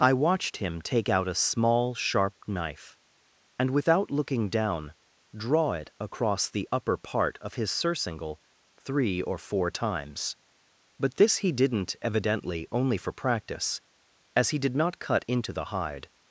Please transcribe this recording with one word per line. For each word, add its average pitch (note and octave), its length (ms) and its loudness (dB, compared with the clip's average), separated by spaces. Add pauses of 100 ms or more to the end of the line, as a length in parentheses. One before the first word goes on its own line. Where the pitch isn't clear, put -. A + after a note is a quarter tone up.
I C3 120 8
watched D#3+ 440 2
him E2+ 240 -4
take A#2 280 0
out F#2 180 4
a F2 80 -2
small A#2+ 580 2
sharp G2 400 0 (140)
knife E2+ 500 -6 (600)
and C3 100 2
without E3 400 2
looking C3 400 0
down F2+ 460 -2 (420)
draw C3 360 0
it D#2 260 -6
across G#2+ 500 0
the G2+ 220 -2
upper A#2 260 0
part F#2+ 420 0
of G#2 140 -8
his A2 160 -2
surcingle E2+ 720 -4 (380)
three A#2+ 420 0
or F2+ 160 -2
four F#2 320 0
times; D#2 680 -4 (640)
but C3+ 180 -2
this - 200 6
he F#3+ 140 2
didn't B2 500 2
evidently G#2 720 -2
only B2+ 260 2
for - 140 -4
practice, - 680 -4 (560)
as B2 140 4
he D3+ 80 -2
did C3 180 -2
not E3 220 0
cut - 300 0
into A#2+ 260 -2
the D#2 120 -4
hide. D#2 440 -6 (220)